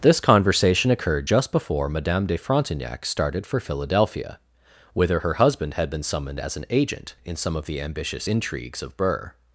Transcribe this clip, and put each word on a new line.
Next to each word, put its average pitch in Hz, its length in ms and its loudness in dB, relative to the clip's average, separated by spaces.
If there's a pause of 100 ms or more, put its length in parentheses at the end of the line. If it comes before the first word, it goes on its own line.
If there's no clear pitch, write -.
This 156 180 6
conversation 98 680 4
occurred 76 380 0
just 113 260 2
before 73 380 -2
Madame 82 360 0
de 85 120 -2
Frontignac 73 680 -4
started 85 400 -2
for 131 140 -4
Philadelphia, 73 800 -2 (540)
whither 87 280 2
her 82 140 0
husband 110 380 2
had 80 180 -2
been 78 120 -4
summoned 71 360 -4
as 71 160 -6
an 76 140 -8
agent - 460 -2 (100)
in 85 100 -6
some 82 200 -2
of 76 100 -4
the 73 160 -6
ambitious 76 460 -6
intrigues - 560 -4
of 67 160 -12
Burr. - 380 -2 (180)